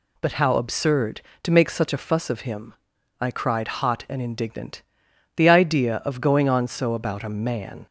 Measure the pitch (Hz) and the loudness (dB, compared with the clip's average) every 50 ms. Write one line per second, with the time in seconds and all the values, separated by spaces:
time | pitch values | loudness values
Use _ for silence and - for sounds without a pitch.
0 | _ _ _ _ - 147 - - 151 135 127 - 120 117 - - - 160 151 139 | _ _ _ _ -6 -4 0 0 2 2 2 0 0 -2 -6 -2 0 2 2 2
1 | 117 104 - - _ - - _ - - 170 170 165 - - - 165 - - 131 | 0 -2 -6 -12 _ -20 -20 _ -2 4 6 6 6 4 0 -2 0 0 0 -6
2 | - - 131 127 - - 123 - - 127 107 104 110 113 - _ _ _ _ _ | -2 -2 -2 -2 0 -4 -6 -6 -4 -8 -8 -8 -10 -14 -20 _ _ _ _ _
3 | _ _ _ _ 123 127 - - - 131 117 113 110 - - - - 127 117 - | _ _ _ _ -6 -4 -4 -2 -2 0 0 0 -2 -4 -4 -2 0 0 0 -2
4 | - - - 131 123 120 117 110 117 107 - 110 - - - - _ _ _ _ | -6 -8 -6 -6 -6 -6 -4 -4 -6 -6 -6 -10 -10 -10 -12 -18 _ _ _ _
5 | _ _ _ _ _ _ _ - 160 170 170 175 185 156 160 143 123 117 110 - | _ _ _ _ _ _ _ 4 6 8 8 6 6 4 2 2 2 2 0 -2
6 | - 143 131 127 123 147 139 143 143 139 127 127 123 120 - - 135 117 117 113 | -4 -6 -6 0 2 2 4 4 4 4 2 2 0 -2 -4 -4 -2 -2 -2 -2
7 | 110 110 98 101 107 107 104 104 110 123 120 110 98 - - - 104 _ | -4 -6 -6 -6 -6 -6 -6 -4 -4 -4 -4 -4 -6 -10 -14 -16 -18 _